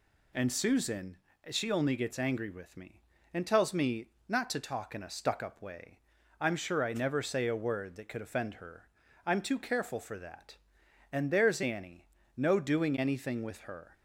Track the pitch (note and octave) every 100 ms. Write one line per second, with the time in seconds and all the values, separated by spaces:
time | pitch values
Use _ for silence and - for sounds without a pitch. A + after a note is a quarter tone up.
0 | _ _ _ C3 B2+ - G#3+ C4 - G#2
1 | F#2 F2+ _ _ - - A3 F#3+ D3 B2
2 | A#2 - C3 B2 A2 F2+ F2+ - F#2 -
3 | _ _ _ E3+ F3+ A3 G3 F3+ C3+ A2+
4 | A#2+ _ - A#3 B3 - - B2 G2+ A2
5 | F2+ - C#3 - G2+ - G2 F2 - -
6 | _ _ _ _ D#3+ E3+ - E3+ A#2+ A#2
7 | C3+ D3 - C3+ A#2+ A2+ A#2 G#2+ F#2+ F2+
8 | G#2 A#2 G#2+ B2+ A2+ G2 E2+ E2+ - _
9 | _ - - F#3+ - C4+ - B3 A3 A#2
10 | - G2+ F2 E2 - - _ _ _ _
11 | _ C#3 C#3+ F3+ A3 D#3+ C3 G#2+ F2+ F2
12 | - _ _ - D3 G3 C#3 D#3 D#3+ C3+
13 | C3+ C3+ C3+ A#2+ A2 G2+ - F2 - -